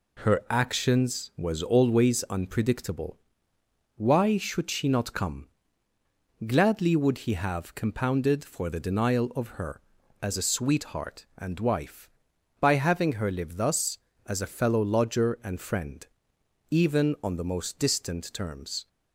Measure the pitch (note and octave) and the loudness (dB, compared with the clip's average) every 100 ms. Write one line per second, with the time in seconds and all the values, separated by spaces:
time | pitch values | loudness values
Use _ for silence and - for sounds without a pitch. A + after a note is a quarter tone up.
0 | _ - A2 G2+ - A#2 B2 - - B2+ | _ -2 2 2 2 0 0 0 2 2
1 | B2+ - - - E2+ D#2+ F2 B2 B2 A#2 | 2 -4 -10 -6 -4 -4 4 4 6 6
2 | B2 A#2 - G2 F2+ - A2+ A#2+ - D2+ | 4 2 -2 -4 -2 0 0 0 -4 -8
3 | D#2 - _ _ _ _ _ _ _ - | -8 -12 _ _ _ _ _ _ _ -2
4 | A2 D#3 G#3 G#3 - - E3 - C#3+ C3 | 4 4 4 2 0 -4 -2 -2 2 2
5 | A#2 - F#2 C#2 C#2 _ _ _ _ _ | 0 -4 -4 -4 -14 _ _ _ _ _
6 | _ _ _ _ A2+ C3 G3+ G#3+ F3 D#3+ | _ _ _ _ 0 4 4 2 2 4
7 | C#3 C3 - F#2+ F#2+ F2 - - A2 - | 2 0 -4 -2 -2 -6 -8 -4 -4 -2
8 | B2+ C3+ C3+ C#3+ - - E2+ E2 F#2 G2 | 0 2 2 0 -4 -6 -4 -2 -2 0
9 | A#2+ B2 A#2+ - A#2 - D#2+ - _ _ | 2 2 0 -4 -8 -8 -8 -8 _ _
10 | _ _ G#2 F#2+ - - B2+ D3 - D#2+ | _ _ -6 -2 -2 0 2 0 0 -8
11 | D2 - _ - F#2+ F2 A#2 F#2+ C#2+ - | -8 -12 _ -10 -8 -2 0 0 -4 -16
12 | - _ _ _ _ _ C#3+ C#3+ D3 F3 | -20 _ _ _ _ _ 4 4 2 2
13 | E3+ A2 G#2 F2+ D#2+ E2+ A#2+ - - - | 0 0 -2 -2 -6 -2 -2 0 -4 -8
14 | _ _ - F#2+ F#2+ - A#2+ A2+ G#2 A2 | _ _ -8 -6 -6 -2 0 2 2 2
15 | A#2 A#2+ A#2 A#2 G#2 F2+ - G2+ D2+ C2+ | 2 2 0 0 -8 -8 -4 -4 -4 -12
16 | - _ _ _ _ _ _ D#3 E3+ D3 | -20 _ _ _ _ _ _ 2 2 2
17 | D3 - G2+ E2+ F2 F2+ - - C#3 - | 0 0 -4 -4 -2 -4 -6 -2 -2 -2
18 | - F2 - - F2+ C#2+ D#2 - - _ | -4 -8 -8 -8 -8 -8 -10 -10 -12 _
19 | _ | _